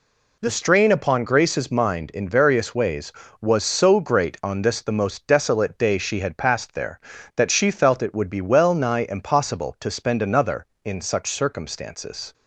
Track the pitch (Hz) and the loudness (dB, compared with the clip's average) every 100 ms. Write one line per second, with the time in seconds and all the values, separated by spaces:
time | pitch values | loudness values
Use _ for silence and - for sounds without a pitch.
0 | _ _ _ _ 226 - - 185 214 180 | _ _ _ _ -6 -2 2 4 4 2
1 | - 127 113 135 165 - 127 120 113 85 | 2 0 2 2 2 0 -2 0 0 0
2 | 80 - 98 120 147 123 104 120 107 73 | -6 -8 -2 2 4 2 -2 -2 -2 -2
3 | - - - _ 110 110 - - 185 208 | -8 -18 -20 _ 0 0 0 2 4 4
4 | 151 113 82 - 98 98 110 113 - 107 | 4 0 0 -4 -6 0 -2 -2 -4 0
5 | 101 - - 143 - 113 104 - 113 98 | -2 -4 2 2 2 0 0 0 0 0
6 | - 104 92 - 127 120 - - 58 - | -2 -4 -6 -2 -2 -2 -6 -10 -10 -12
7 | - - - - 117 - 202 196 139 127 | -20 -20 -10 -2 0 2 0 2 2 2
8 | 113 107 98 98 92 135 175 175 123 117 | -2 -4 -4 -4 2 4 4 2 0 -2
9 | - 98 - 143 - 90 71 - 110 - | -4 -6 0 0 0 -6 -8 -6 -8 -4
10 | 123 120 101 120 113 69 - _ 110 95 | -2 0 2 2 0 -6 -12 _ -10 -8
11 | - 101 - - 139 - 78 - - - | -4 -4 -4 -4 -4 -4 -12 -10 -12 -12
12 | - - - _ | -14 -14 -16 _